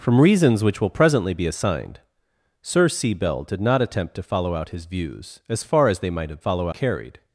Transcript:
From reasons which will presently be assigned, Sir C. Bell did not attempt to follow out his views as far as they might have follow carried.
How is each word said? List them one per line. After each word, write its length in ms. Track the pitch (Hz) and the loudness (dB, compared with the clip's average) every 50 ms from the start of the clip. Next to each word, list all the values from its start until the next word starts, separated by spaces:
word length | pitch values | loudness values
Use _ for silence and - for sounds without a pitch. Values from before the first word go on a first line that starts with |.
From 180 | - 131 120 123 | 2 4 6 6
reasons 440 | 151 185 214 185 170 131 113 101 110 | 6 6 6 6 4 4 4 4 2
which 180 | 104 95 - | 0 2 0
will 80 | 110 95 | -4 -4
presently 460 | - - 160 160 147 123 87 95 90 | 2 2 4 4 4 2 0 -2 -2
be 100 | 85 87 | -2 -2
assigned, 540 | 80 78 - - 104 85 67 50 50 - - _ _ _ _ _ _ _ _ _ _ _ _ _ | -4 -2 -2 -2 -2 -2 -4 -6 -10 -16 -20 _ _ _ _ _ _ _ _ _ _ _ _ _
Sir 260 | - - 175 180 156 | -2 2 2 2 2
C. 240 | - - - 117 104 | 0 -2 -4 -4 -2
Bell 300 | 82 98 85 71 64 76 | -2 -2 -2 -2 -4 -6
did 180 | - 101 90 | -8 -6 -2
not 220 | 104 120 131 131 120 | 0 0 2 2 0
attempt 320 | - - 107 87 78 _ | -2 -2 -6 -6 -4 _
to 80 | - 92 | -12 -8
follow 320 | _ 104 92 90 87 87 | _ -4 -2 -2 -2 -4
out 140 | 80 78 - | -4 -6 -8
his 160 | - 87 82 | -10 -14 -12
views 560 | 82 92 90 85 73 53 52 - - - _ _ | -8 -6 -6 -6 -6 -8 -12 -16 -20 -20 _ _
as 160 | - 117 - - | -8 -8 -8 -4
far 260 | - - 156 143 117 | 0 2 2 4 4
as 100 | 95 - | 2 0
they 100 | - 90 | -2 -4
might 220 | 85 85 80 76 | -4 -4 -6 -8
have 100 | 78 | -10
follow 320 | 76 _ 104 92 87 90 85 | -8 _ -4 -2 -2 -2 -4
carried. 500 | 80 - 139 127 98 65 55 62 - - _ _ | -4 -4 -4 -4 -4 -4 -8 -14 -20 -20 _ _